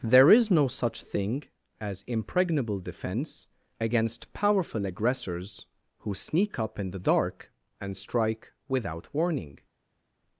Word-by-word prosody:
There 130 +5 +8
is 230 0 +8
no 155 -7 +5
such 120 -2 -2
thing 110 +9 -2 0.4
as 100 -2 -4
impregnable 125 - 0
defense 90 - -5 0.3
against 115 0 0
powerful 195 - +1
aggressors 100 -2 -1 0.3
who 105 -2 -4
sneak 195 - +1
up 110 -2 -3
in 95 -2 -3
the 95 -1 -7
dark - - +1 0.3
and 100 -1 -5
strike 110 +2 0 0.2
without 110 - -3
warning. 145 - -1
115 Hz, 120 wpm, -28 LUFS, 100-145 Hz, 0.4 s, There